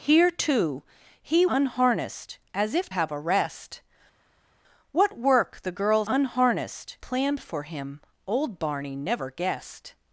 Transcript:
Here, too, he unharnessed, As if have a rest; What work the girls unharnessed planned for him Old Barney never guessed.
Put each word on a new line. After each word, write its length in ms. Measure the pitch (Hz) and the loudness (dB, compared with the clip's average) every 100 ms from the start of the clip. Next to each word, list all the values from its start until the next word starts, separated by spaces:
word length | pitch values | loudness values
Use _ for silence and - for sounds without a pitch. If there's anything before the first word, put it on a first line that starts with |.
Here, 300 | - 311 349 | 6 6 6
too, 500 | 339 - 262 165 139 _ _ - _ | 2 0 2 2 -2 _ _ -20 _
he 240 | - 330 359 | 0 2 4
unharnessed, 920 | 254 277 240 254 202 120 - - - _ | 2 0 2 2 2 -2 -8 -16 -20 _
As 220 | 190 214 | -4 0
if 160 | 294 - | 0 -2
have 240 | 185 156 | -2 -2
a 80 | 147 | -2
rest; 640 | 156 196 135 - - - _ _ _ _ _ _ _ _ _ _ _ | 0 0 0 -6 -18 -20 _ _ _ _ _ _ _ _ _ _ _
What 260 | 302 403 - | 0 0 2
work 440 | 247 262 - - | 2 4 2 -6
the 100 | 226 | -10
girls 380 | 185 202 220 | -2 2 2
unharnessed 960 | 202 262 269 247 254 185 107 - - - | 2 0 0 2 2 2 -4 -10 -18 -18
planned 440 | - 254 277 285 | -6 -2 -2 -4
for 180 | - 156 | -6 -8
him 400 | 147 160 139 143 _ _ - | -6 -8 -8 -10 _ _ -4
Old 320 | 233 294 180 | -2 -2 -4
Barney 380 | 151 143 143 135 | -4 -2 -4 -6
never 340 | 151 226 131 | -4 -2 -4
guessed. 640 | - 185 131 - - - _ _ | -2 -2 -2 -8 -18 -20 _ _